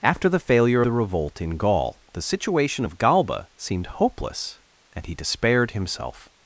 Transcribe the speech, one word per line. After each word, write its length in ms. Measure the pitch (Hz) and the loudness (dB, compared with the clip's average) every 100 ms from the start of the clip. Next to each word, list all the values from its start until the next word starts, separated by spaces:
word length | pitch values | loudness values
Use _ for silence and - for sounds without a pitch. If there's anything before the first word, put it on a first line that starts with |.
After 240 | 202 175 185 | 2 2 2
the 120 | 175 | 0
failure 420 | - 120 120 123 | 2 4 4 4
the 100 | 120 | 2
revolt 500 | 120 104 90 73 - | 0 0 -2 -4 -4
in 160 | 82 82 | -6 0
Gaul, 420 | 104 92 62 - _ | 2 2 0 -8 _
the 100 | 85 | -10
situation 640 | - 196 - 170 143 - | -4 -4 0 0 0 -2
of 160 | 113 80 | -4 2
Galba 500 | 113 165 101 55 - | 4 4 2 -4 -8
seemed 320 | _ - 92 90 | _ -6 -4 -4
hopeless, 720 | - 247 - - - - - _ _ _ | -2 -2 0 -10 -8 -12 -14 _ _ _
and 140 | - | -14
he 100 | - | -10
despaired 560 | 82 80 - 117 123 120 | -8 -8 0 2 4 2
himself. 580 | 104 90 - 62 - - _ | -2 -6 -6 -10 -12 -20 _